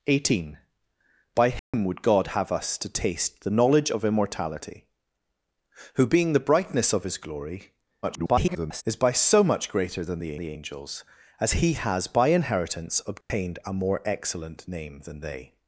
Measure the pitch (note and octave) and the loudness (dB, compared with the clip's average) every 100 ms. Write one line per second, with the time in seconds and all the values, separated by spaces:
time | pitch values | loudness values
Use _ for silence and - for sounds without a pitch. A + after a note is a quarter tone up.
0 | - C#3 - G#2 D#2 D2 _ _ _ _ | 2 2 2 0 -2 -14 _ _ _ _
1 | _ _ _ - A#2+ B2 _ A#2+ F#2+ F2+ | _ _ _ 2 2 2 _ -2 -2 0
2 | A#2 G2+ F#2 G#2 F#2 E2+ - - G2 - | 4 4 4 -2 -2 -2 -4 -8 -6 -2
3 | G#2 F2 - _ G2 G#2+ B2 D3+ D3 A2+ | -2 -2 -6 _ 0 4 6 4 2 0
4 | G#2+ G#2+ G2+ - D#2+ D#2 - - _ _ | 0 0 0 -2 -6 -6 -12 -16 _ _
5 | _ _ _ _ _ _ _ - - - | _ _ _ _ _ _ _ -20 -6 2
6 | B2 E3+ E3+ C#3+ - D#3 F#3 C#3 - G2+ | 4 4 4 2 4 4 4 0 2 0
7 | F#2+ - D#2+ D2 D2+ F#2 - _ _ _ | -2 -8 -8 -8 -8 -10 -14 _ _ _
8 | - - E2+ A#2+ F3 E3+ D#2+ - - G#2+ | -8 -4 2 2 2 -2 -6 -4 -6 2
9 | B2+ B2 - G#3+ F#3+ A2 - G#2 F#2 - | 2 2 4 4 4 2 -2 -2 -2 -4
10 | E2+ F2 E2 D2+ E2 D2+ D2 D2 C#2+ - | -6 -6 -6 -8 -8 -10 -12 -14 -12 -16
11 | - _ _ _ A2+ - E3+ D3+ A#2 F#2 | -16 _ _ _ 0 2 2 0 -2 -2
12 | - A#2+ C3 F3 B2+ G2 E2+ F2 E2+ - | 0 2 4 2 2 -2 -2 -6 -6 -6
13 | - G2 - A2 F2+ E2+ - F#2+ F#2+ G2 | -6 -12 -6 -4 -4 -6 -6 -2 0 0
14 | G#2+ G2+ - F2+ D#2+ D2+ - F2 D2+ C#2+ | -2 -4 -4 -8 -10 -12 -10 -8 -8 -12
15 | E2 D2+ D2+ C2+ B1+ _ | -14 -10 -8 -8 -12 _